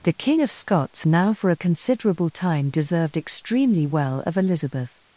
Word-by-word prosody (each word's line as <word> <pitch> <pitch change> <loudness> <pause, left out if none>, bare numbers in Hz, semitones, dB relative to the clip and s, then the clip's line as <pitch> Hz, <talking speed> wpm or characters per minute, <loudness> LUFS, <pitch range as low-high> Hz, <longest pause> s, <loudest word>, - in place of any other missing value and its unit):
The 170 - +1
king 295 - 0
of 285 - 0
Scots 170 -10 0
now 175 +7 +3
for 195 -3 -2
a 170 - +1
considerable 180 - +1
time 155 -4 -2
deserved 160 +2 -1
extremely 225 - +1
well 140 -3 -3
of 170 - -4
Elizabeth. 150 -9 -3
170 Hz, 165 wpm, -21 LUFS, 150-195 Hz, -, now